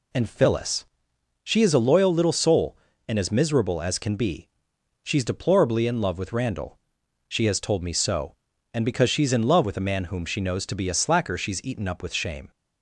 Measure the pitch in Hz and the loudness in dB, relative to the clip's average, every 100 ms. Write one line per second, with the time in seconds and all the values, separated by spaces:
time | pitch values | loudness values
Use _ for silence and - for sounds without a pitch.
0 | _ 135 110 - 135 80 - - - _ | _ -4 -4 2 2 2 -4 -8 -8 _
1 | _ _ _ _ - 220 220 143 117 170 | _ _ _ _ -2 2 4 4 4 4
2 | 190 165 170 - 160 156 78 _ _ _ | 4 2 0 2 4 4 2 _ _ _
3 | - 110 92 107 156 147 92 85 87 - | -4 -2 0 0 2 2 0 -2 -2 -4
4 | 117 104 113 73 - _ _ _ _ _ | -4 -2 -2 -4 -14 _ _ _ _ _
5 | - 151 123 - - 196 135 113 117 120 | -2 -2 -2 -4 2 4 4 2 0 0
6 | 98 87 95 117 123 82 62 _ _ _ | -2 -2 -4 -4 -2 -4 -10 _ _ _
7 | _ _ _ - 110 95 - 101 87 82 | _ _ _ -2 0 0 -2 -2 -2 -4
8 | - 87 69 _ _ _ _ 117 113 - | -2 -2 -4 _ _ _ _ -4 -2 2
9 | 123 - 143 120 113 175 110 95 95 98 | 2 2 0 2 4 4 2 -2 -2 -2
10 | 87 92 85 - 95 92 - 95 92 87 | -4 -6 -6 -4 -2 -2 -4 -4 -2 -2
11 | - 175 165 90 - 95 127 - 95 90 | 0 0 0 -6 -6 -6 -8 -6 -6 -6
12 | 87 - - 71 - _ _ _ | -6 -6 -6 -8 -14 _ _ _